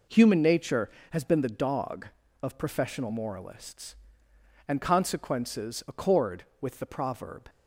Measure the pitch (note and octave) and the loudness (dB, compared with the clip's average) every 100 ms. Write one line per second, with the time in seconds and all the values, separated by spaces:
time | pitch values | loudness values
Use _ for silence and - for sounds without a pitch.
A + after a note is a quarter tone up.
0 | _ - A3+ F3+ D#3 E3+ - B2+ G2+ - | _ 8 8 8 4 4 2 -2 -2 -10
1 | - E3 - D#3+ B2+ G#2+ C3+ C3+ - F#2 | -8 -8 0 0 0 -2 -2 -2 -4 -10
2 | - _ _ _ C3+ - - - C3 - | -14 _ _ _ -10 -6 -6 -2 -4 -4
3 | A#2+ A2+ A2 F#2 F2 - - - - - | -6 -4 -6 -8 -12 -16 -20 -18 -20 -20
4 | - _ _ _ _ _ - C#3+ - F3+ | -20 _ _ _ _ _ -6 -4 2 2
5 | F3+ E3 - C3 B2 - A2 A#2 - - | 2 -6 -4 -4 -4 -8 -8 -10 -12 -6
6 | F#3+ F3+ G#2+ F2+ - _ C3 - B2 - | 2 2 2 -6 -16 _ -10 -8 -12 -6
7 | C3 B2 - - - _ | -6 -6 -12 -14 -18 _